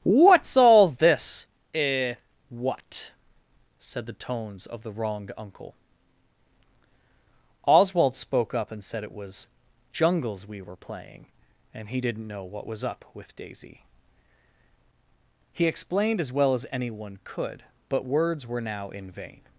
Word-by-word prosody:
'What's 325 - +7
all 225 -6 +10
this 155 +2 +3 0.3
eh, 135 -5 0 0.3
what?' 125 +2 -5 0.7
said 120 -2 -9
the 115 -4 -11
tones 110 -6 -7
of 120 -2 -12
the 110 - -10
wronged 105 -2 -6
uncle. 105 -3 -15 1.9
Oswald 175 -9 +5
spoke 120 -5 -1
up 110 - -4
and 105 -1 -10
said 105 +2 -4
it - - -11
was 100 -2 -7 0.4
jungles 125 - -1
we 105 -2 -12
were 90 -1 -16
playing, - - -15 0.5
and 110 -1 -13
he 130 +1 -3
didn't 110 -3 -5
know 100 -2 -10
what 105 +3 -12
was 110 -2 -7
up - - -6
with - - -17
Daisy. - - -15 1.7
He 170 - 0
explained 200 +5 0
as 130 -5 -5
well 140 -1 +2
as 125 +2 -3
anyone 110 -6 -7
could, - - -8 0.3
but 135 -1 -2
words 150 -1 -1
were 120 0 -5
now 105 -3 -7
in 95 -1 -13
vain. 90 - -14
120 Hz, 140 wpm, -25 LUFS, 105-150 Hz, 1.9 s, all